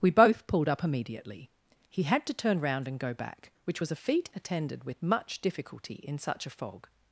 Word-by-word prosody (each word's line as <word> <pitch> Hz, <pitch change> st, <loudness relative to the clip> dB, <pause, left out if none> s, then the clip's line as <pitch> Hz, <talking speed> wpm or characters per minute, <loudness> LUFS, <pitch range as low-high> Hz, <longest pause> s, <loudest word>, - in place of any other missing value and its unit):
We 185 Hz, -, +8 dB
both 225 Hz, +4 st, +8 dB
pulled 160 Hz, -5 st, +2 dB
up 145 Hz, +2 st, +1 dB
immediately; 120 Hz, -, -4 dB, 0.4 s
he 190 Hz, -, -2 dB
had 255 Hz, -, +3 dB
to 300 Hz, -, -2 dB
turn 215 Hz, -7 st, +2 dB
round 135 Hz, -3 st, 0 dB
and 130 Hz, 0 st, -6 dB
go 125 Hz, -2 st, -3 dB
back, -, -, -10 dB
which 175 Hz, -1 st, -2 dB
was 165 Hz, -2 st, -2 dB
a 160 Hz, -, -2 dB
feat 310 Hz, -, 0 dB
attended 165 Hz, -6 st, -4 dB
with 130 Hz, -, -9 dB
much 220 Hz, +7 st, 0 dB
difficulty 160 Hz, -9 st, -5 dB
in 145 Hz, +1 st, -8 dB
such -, -, -4 dB
a -, -, -9 dB
fog. -, -, -11 dB
160 Hz, 210 wpm, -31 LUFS, 135-195 Hz, 0.4 s, We